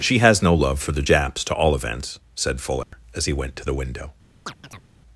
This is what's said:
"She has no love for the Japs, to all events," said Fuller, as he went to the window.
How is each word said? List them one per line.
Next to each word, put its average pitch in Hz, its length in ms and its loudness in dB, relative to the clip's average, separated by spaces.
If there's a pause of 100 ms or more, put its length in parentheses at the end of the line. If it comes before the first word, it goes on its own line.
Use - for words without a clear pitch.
"She 127 160 2
has 110 240 6
no 87 120 6
love 69 260 2
for - 120 -4
the 71 120 -2
Japs, 71 440 0
to - 80 -4
all 78 220 2
events," 60 440 -8 (140)
said - 280 -4
Fuller, - 380 -6 (140)
as 82 120 -6
he - 80 -2
went 67 240 -6
to - 80 -14
the 69 80 -4
window. 67 400 -8 (1040)